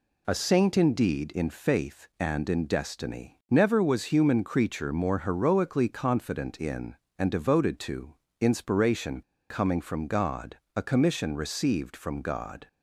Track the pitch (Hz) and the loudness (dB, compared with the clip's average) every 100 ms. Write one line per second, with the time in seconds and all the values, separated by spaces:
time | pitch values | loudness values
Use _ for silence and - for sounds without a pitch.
0 | _ _ - 92 - 185 196 190 165 113 | _ _ -4 -4 2 4 4 4 4 4
1 | 104 71 78 90 82 - - 117 71 - | 2 2 -2 -2 -2 -2 0 0 -2 -12
2 | - _ 85 76 78 87 78 80 73 - | -20 _ -2 -2 0 -2 0 -2 -4 -8
3 | 62 60 62 _ _ 131 202 226 170 123 | -8 -8 -14 _ _ 4 4 2 2 0
4 | - 151 151 120 101 135 107 - 71 78 | 2 2 4 2 0 0 0 -2 -4 -2
5 | 90 95 92 87 135 190 180 143 120 - | 0 0 -2 0 2 2 0 0 -2 0
6 | 127 120 - 73 65 - 78 64 60 - | 0 0 -2 -6 -6 -4 -6 -4 -8 -14
7 | _ - 95 90 76 156 117 71 - 65 | _ -2 0 0 2 2 2 -4 -8 -8
8 | 69 _ _ _ 117 117 - 98 113 117 | -10 _ _ _ 2 2 0 2 2 0
9 | 78 65 _ _ _ - 95 87 - 80 | -4 -8 _ _ _ -2 0 0 -2 -6
10 | 78 104 90 64 - - _ - - 127 | -2 -2 -2 -4 -12 -18 _ -8 0 2
11 | 165 - 82 73 76 - 147 92 64 - | 2 2 -4 -4 -6 -2 0 0 -4 -8
12 | 85 71 73 64 55 52 - _ | -6 -6 -4 -6 -8 -14 -20 _